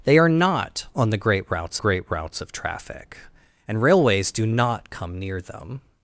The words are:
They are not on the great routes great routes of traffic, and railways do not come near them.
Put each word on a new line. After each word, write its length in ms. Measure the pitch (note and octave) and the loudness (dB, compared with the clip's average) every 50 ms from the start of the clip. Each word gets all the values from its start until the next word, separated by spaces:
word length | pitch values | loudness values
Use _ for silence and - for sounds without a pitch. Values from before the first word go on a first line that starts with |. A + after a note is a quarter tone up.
| _ | _
They 140 | C3+ C#3+ | 6 6
are 120 | D#3+ E3 E3 | 6 6 6
not 580 | D#3+ E3 F3 F#3+ F3 B2+ - - _ - - - _ | 4 4 2 2 0 -2 -4 -6 _ -14 -14 -6 _
on 160 | - A#2+ G#2+ | 0 2 2
the 60 | A2 | 2
great 320 | G2+ - A2+ G2+ F#2+ F#2+ - | 0 2 2 2 2 0 -4
routes 280 | F#2 E2+ E2 E2 - | -6 -6 -6 -8 -8
great 340 | - - G#2 F#2+ F#2 F2+ - | -2 0 0 0 0 -2 -6
routes 300 | F2+ D#2+ D#2 D#2 - - | -6 -6 -6 -8 -10 -12
of 120 | - - | -12 -12
traffic, 680 | - - - E2+ E2+ - - - - - - _ - - - - _ _ _ _ _ _ _ | -12 -8 -8 -6 -8 -8 -12 -14 -16 -16 -16 _ -20 -20 -20 -20 _ _ _ _ _ _ _
and 140 | - G#2+ A2 | -6 -2 2
railways 500 | A#2 D3 F#3+ F#3+ D3+ A#2+ G2 G2 F#2+ - | 4 4 6 6 6 4 4 2 0 -2
do 140 | - - A2+ | -2 -2 -2
not 440 | A2 A2+ A#2+ A#2+ A#2+ A#2 - - - | 0 2 2 0 0 -2 -4 -8 -16
come 280 | - - F#2 F2 F2+ | -12 -10 -10 -8 -8
near 220 | F#2 F#2+ F#2+ F#2+ F#2 | -8 -8 -6 -8 -8
them. 420 | F2 - - - - F#2+ B2+ C3+ _ _ _ _ | -10 -12 -16 -16 -12 -12 -12 -14 _ _ _ _